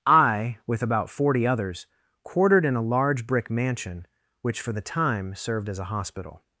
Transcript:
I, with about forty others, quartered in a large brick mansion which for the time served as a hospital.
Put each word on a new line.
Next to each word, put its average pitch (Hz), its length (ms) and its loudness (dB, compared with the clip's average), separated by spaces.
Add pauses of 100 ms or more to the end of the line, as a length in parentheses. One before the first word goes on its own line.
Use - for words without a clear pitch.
I, 120 600 4
with 117 160 -2
about 113 280 0
forty 135 360 2
others, 107 420 -2 (360)
quartered 190 420 4
in 135 100 2
a 117 60 0
large 123 460 0
brick 123 220 0
mansion 113 560 -4 (360)
which 117 200 -4
for 117 120 -6
the 104 80 -4
time 104 540 -2
served 107 340 -4
as 95 100 -6
a 95 60 -6
hospital. 92 560 -8 (180)